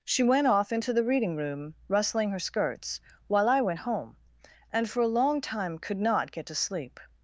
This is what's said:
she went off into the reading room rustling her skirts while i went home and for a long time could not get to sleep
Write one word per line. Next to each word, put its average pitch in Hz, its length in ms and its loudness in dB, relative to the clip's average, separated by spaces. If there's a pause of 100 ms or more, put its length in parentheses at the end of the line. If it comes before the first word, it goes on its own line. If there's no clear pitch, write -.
she - 200 0
went 269 240 4
off 202 240 4
into 226 220 -2
the 233 100 2
reading 226 320 0
room 147 400 -4 (120)
rustling 208 440 0
her 190 80 -4
skirts - 600 -4 (280)
while 208 220 4
i 269 100 4
went 175 200 0
home 156 360 -4 (560)
and 226 180 -2
for 247 120 0
a 233 60 4
long 269 340 2
time 180 360 -4
could 196 220 -6
not 202 320 0
get 156 140 -8
to 156 80 -12
sleep 147 480 -6 (220)